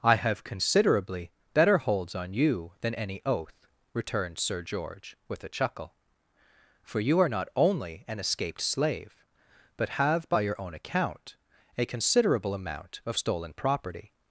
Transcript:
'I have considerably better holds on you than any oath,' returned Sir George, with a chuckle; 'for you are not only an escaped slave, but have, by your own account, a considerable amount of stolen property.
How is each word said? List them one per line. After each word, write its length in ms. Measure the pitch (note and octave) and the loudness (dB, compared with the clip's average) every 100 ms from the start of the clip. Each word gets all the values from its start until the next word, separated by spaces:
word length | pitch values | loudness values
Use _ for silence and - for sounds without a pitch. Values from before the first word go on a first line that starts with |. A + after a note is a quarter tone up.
'I 120 | A#2 | 6
have 280 | A2 A2+ G#2 | 4 4 -4
considerably 840 | - F#2 - F#3+ G#3+ A2+ F#2+ F#2 E2+ _ _ | -6 -4 2 4 6 2 0 -8 -10 _ _
better 240 | D3+ F3+ F#3+ | 4 6 4
holds 380 | - G2+ F2 | 2 0 -2
on 180 | F#2+ F2+ | -6 -4
you 400 | G2+ D3+ G2+ E2+ _ | 2 2 2 -4 _
than 140 | A#2 | -4
any 260 | A#2 G2+ G2 | -4 -6 -4
oath,' 440 | C3+ A#2+ A#2+ _ _ _ _ | 0 -2 -2 _ _ _ _
returned 460 | A#2 - A2 F2+ E2 | -6 -2 -4 -4 -4
Sir 240 | - F#2 | -4 -4
George, 520 | E2 G2+ D#2+ F2 - - _ | -4 -6 -6 -10 -16 -20 _
with 160 | G2+ | -10
a 60 | - | -8
chuckle; 440 | - B2+ - D#2 _ _ _ _ _ _ _ _ _ | -2 -2 -4 -14 _ _ _ _ _ _ _ _ _
'for 180 | - A2 | -4 0
you 200 | A2 E3+ | 4 4
are 100 | E3+ | 4
not 200 | G#2 F2+ | 2 -2
only 480 | - E3+ F#3 F2 D#2+ - | 2 4 2 -4 -10 -8
an 120 | G#2+ | -6
escaped 420 | F#2 - F2 - | -4 -2 -4 -2
slave, 540 | - - D3+ F#2+ - _ _ _ _ - _ - | -4 0 -2 -2 -10 _ _ _ _ -20 _ -6
but 120 | A2 | -4
have, 380 | - C#3+ E3+ - | 2 2 2 0
by 140 | A2+ | 0
your 180 | G#2 G#2 | 0 -2
own 140 | F#2 | -8
account, 600 | D#2 - F3+ C3+ - - - _ _ _ - | -10 -4 -2 -2 -4 -18 -20 _ _ _ -4
a 80 | |
considerable 720 | B2 A#2 - A#3+ A3 A#2+ G2 | -4 0 2 4 4 2 0
amount 460 | G2 F2+ D2+ - - | -4 -6 -8 -10 -10
of 120 | - - | -6 -2
stolen 360 | - F2 E2 | 0 -2 -4
property. 580 | - C3 C#3 F#2 F2+ G2 _ _ | -4 -2 -2 -4 -12 -16 _ _